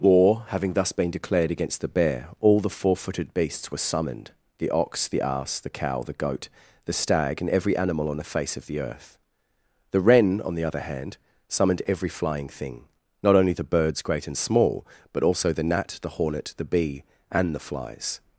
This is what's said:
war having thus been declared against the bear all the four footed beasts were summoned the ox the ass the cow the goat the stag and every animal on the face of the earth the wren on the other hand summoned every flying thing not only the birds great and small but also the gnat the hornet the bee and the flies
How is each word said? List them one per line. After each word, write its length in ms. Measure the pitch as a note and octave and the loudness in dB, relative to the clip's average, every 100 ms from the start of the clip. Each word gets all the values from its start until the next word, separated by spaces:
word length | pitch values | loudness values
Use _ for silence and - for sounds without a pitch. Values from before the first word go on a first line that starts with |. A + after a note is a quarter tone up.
war 440 | G2 F#2 F#2 A2+ A2+ | 8 8 8 4 -2
having 240 | F#2+ F#2 | -2 0
thus 220 | F2+ F#2 | 0 -2
been 160 | - F2 | -2 -2
declared 420 | F2 - F#2 D#2+ | -4 0 0 2
against 300 | E2+ D#2+ - | -2 -4 -4
the 60 | F2 | -2
bear 420 | F2+ D#2+ B1+ D2 - | 2 2 0 -8 2
all 200 | G#2+ G#2 | 4 6
the 80 | F#2+ | 2
four 260 | - G2 F2+ | 0 0 0
footed 380 | - F#2 D#2+ | -2 -6 -4
beasts 360 | F2+ D#2 - - | -2 -2 -4 -10
were 140 | C#2+ | -8
summoned 460 | - E2 D#2 A1 G#1+ _ _ _ | -2 -2 -2 -6 -14 _ _ _
the 120 | D2+ | -2
ox 360 | E2 - - - | 0 0 -4 -4
the 140 | E2 | -2
ass 400 | C#2 C2+ C#2+ - | -2 -2 -6 -10
the 80 | - | -10
cow 360 | - C#2+ B1+ | -6 -4 -4
the 100 | A#1+ | -6
goat 340 | D2 C#2+ C2+ - _ _ _ - | -4 -4 -4 -10 _ _ _ -8
the 80 | |
stag 480 | - - F2 C#2+ D2+ | -6 0 2 2 -2
and 80 | F2+ | 0
every 260 | F#2 G2 F2+ | 0 2 0
animal 320 | F#2 D#2+ D2+ | 0 0 -2
on 80 | D2 | -4
the 80 | |
face 320 | D2+ D#2+ C#2+ - | -4 -4 -4 -8
of 100 | - | -8
the 140 | D2+ | -6
earth 380 | B1+ A#1+ - _ _ _ _ _ _ _ _ | -6 -10 -18 _ _ _ _ _ _ _ _
the 100 | F#2+ | 2
wren 400 | F#2 B2 G2+ G2+ | 8 8 6 0
on 140 | - | -2
the 100 | E2 | -2
other 160 | D#2+ C#2+ | -2 -4
hand 380 | - C#2 D2 - _ _ _ | -8 -8 -10 -14 _ _ _
summoned 320 | - F#2+ F2+ - | 0 2 2 0
every 220 | F#2 F2 | -2 -2
flying 400 | - E2 D2 C#2 | -2 -4 -4 -8
thing 380 | - C#2 A#1 - _ _ _ | -10 -10 -10 -18 _ _ _
not 140 | G2+ G2 | 4 6
only 160 | F#2 | 6
the 100 | F2 | 0
birds 380 | D2 E2+ D#2+ D2+ | 0 2 2 -2
great 260 | - D#2 D2 | -4 -4 -4
and 120 | C#2+ | -8
small 480 | - A#2 F#2+ - - - _ | 0 2 2 0 -10 -20 _
but 100 | - | 0
also 300 | E2+ F2+ F2 | 0 2 0
the 120 | D#2 | 0
gnat 340 | D#2+ E2+ - - | 0 -2 -4 -10
the 160 | E2 - | -10 -4
hornet 380 | D#2+ D2 - - | -2 -2 -8 -10
the 80 | |
bee 400 | D#2+ F2+ D#2+ C#2 _ _ _ | -2 0 0 -6 _ _ _
and 240 | - F2+ | -2 0
the 60 | D2 | -4
flies 640 | - C#2 A#1 A1 - - _ | -8 -10 -10 -10 -12 -12 _